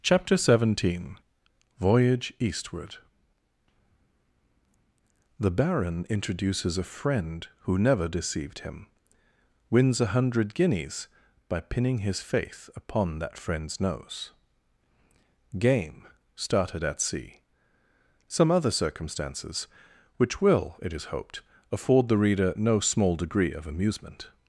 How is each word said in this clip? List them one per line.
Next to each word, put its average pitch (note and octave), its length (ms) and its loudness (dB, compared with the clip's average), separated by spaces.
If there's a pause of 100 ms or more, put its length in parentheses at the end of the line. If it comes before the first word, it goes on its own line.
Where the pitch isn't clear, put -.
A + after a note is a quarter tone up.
CHAPTER F#3 320 2
seventeen A2 840 2 (580)
Voyage B2 640 2
eastward - 560 -6 (2500)
The G2 120 2
Baron F2+ 580 0
introduces G2 720 -2
a F2+ 40 -4
friend E2 640 -4 (140)
who F#2 160 0
never G#2 300 2
deceived E2 520 -6
him: - 280 -12 (840)
wins B2 300 4
a A#2+ 60 4
hundred A#2 480 0
guineas A#2 560 0 (400)
by F2 100 -2
pinning B2 380 -2
his G2 240 -4
faith - 560 -6
upon E2+ 420 -2
that - 160 -6
friend's D#2+ 460 -6
nose - 500 -6 (1300)
Game F#2 500 0 (260)
started F2 480 -2
at D2 200 -4
sea - 400 -8 (880)
Some D#3+ 200 4
other E3 220 2
circumstances - 960 -6 (480)
which - 240 0
will, D3 420 2
it E2 120 -6
is - 180 -10
hoped, - 300 -10 (320)
afford B2+ 340 4
the A2+ 100 4
reader G2 380 4
no A2 240 2
small F#2+ 380 2
degree F2 340 0
of D#2 160 -10
amusement. F#2 640 -4 (180)